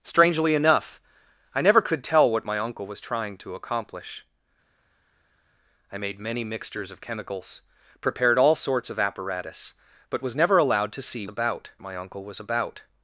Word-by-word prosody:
Strangely 160 -2 +5
enough, 155 +1 +3 0.5
I - - +1
never 210 +4 +8
could 165 -9 -2
tell 155 -1 +5
what 115 0 -1
my 105 0 -2
uncle 110 -2 -5
was 105 +1 -10
trying 110 -4 -5
to - - -11
accomplish. - - -7 1.7
I 100 - -7
made 100 0 -6
many 115 +2 -4
mixtures 105 -3 -7
of 95 - -16
chemicals, 105 -5 -8 0.4
prepared 120 0 +3
all 150 +5 +7
sorts 130 -4 -2
of - - -6
apparatus, 95 -2 -4 0.4
but - - -3
was 130 -1 -5
never 175 +5 +5
allowed 105 -9 +3
to 135 - -7
see 120 -5 -5
about 115 +3 -3
my 95 -1 -10
uncle 95 +2 -9
was 100 0 -10
about. 115 +2 -3
115 Hz, 160 wpm, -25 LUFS, 100-135 Hz, 1.7 s, never